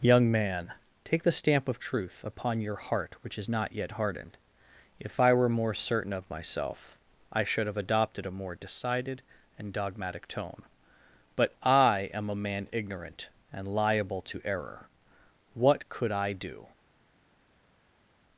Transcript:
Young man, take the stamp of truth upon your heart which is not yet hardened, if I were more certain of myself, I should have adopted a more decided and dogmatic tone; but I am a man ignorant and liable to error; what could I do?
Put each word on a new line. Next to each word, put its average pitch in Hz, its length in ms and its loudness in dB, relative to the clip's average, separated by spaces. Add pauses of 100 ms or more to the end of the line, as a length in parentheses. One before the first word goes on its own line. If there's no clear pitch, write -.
Young 123 280 8
man, 95 380 0 (360)
take 165 160 2
the 175 100 4
stamp 147 380 2
of 127 80 -2
truth - 460 -4
upon 113 360 -2
your 104 180 -4
heart - 360 -4 (100)
which - 140 -8
is 104 140 -4
not 110 260 -2
yet 95 160 -4
hardened, - 460 -4 (600)
if - 220 -6
I 123 140 8
were 123 160 4
more 113 240 0
certain 101 400 -2
of 92 160 -8
myself, 78 680 -6 (380)
I 110 100 2
should 107 240 -2
have 101 80 -6
adopted 104 500 0
a 92 60 -4
more 92 240 -6
decided 127 680 -4 (340)
and 104 160 -8
dogmatic 98 560 -6
tone; - 320 -8 (760)
but 120 160 2 (140)
I 123 480 6
am 104 160 -4
a 101 60 -2
man 101 360 -4
ignorant 98 540 -6 (280)
and 98 140 -8
liable 104 600 0
to - 180 -8
error; 73 420 -6 (680)
what 131 360 2
could 107 240 -2
I 101 180 0
do? 85 360 -10 (1700)